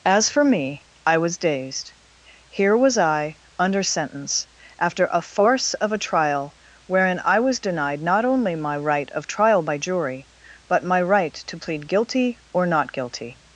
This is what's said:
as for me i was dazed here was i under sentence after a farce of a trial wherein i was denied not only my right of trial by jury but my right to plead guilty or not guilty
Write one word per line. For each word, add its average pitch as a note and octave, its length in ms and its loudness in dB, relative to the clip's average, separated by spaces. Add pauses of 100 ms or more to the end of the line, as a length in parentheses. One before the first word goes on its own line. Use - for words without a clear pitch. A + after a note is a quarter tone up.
as G3+ 280 4
for D4 120 4
me D3 440 0 (180)
i D#3+ 140 4
was E3+ 180 -2
dazed C3+ 560 -4 (560)
here G3+ 260 2
was B3+ 220 4
i D#3 400 0 (220)
under F#3+ 240 0
sentence - 640 -4 (320)
after F3 320 0
a F3 100 0
farce A#3+ 540 0
of G#3 160 -2
a G#3+ 80 -4
trial D3 560 -2 (320)
wherein F#3 360 0
i F#3+ 160 4
was B3+ 200 0
denied D3 420 -2
not F#3 240 2
only B3 300 0
my D3 240 -4
right D3 320 0
of - 160 -8
trial G#3 340 4
by D3+ 160 -2
jury D3 480 -4 (420)
but - 160 2
my F3+ 200 2
right F3+ 320 2
to - 200 -14
plead D#3 320 -8
guilty A#3 520 0 (120)
or F3+ 140 0
not D#3 280 0
guilty A#2+ 440 -8 (180)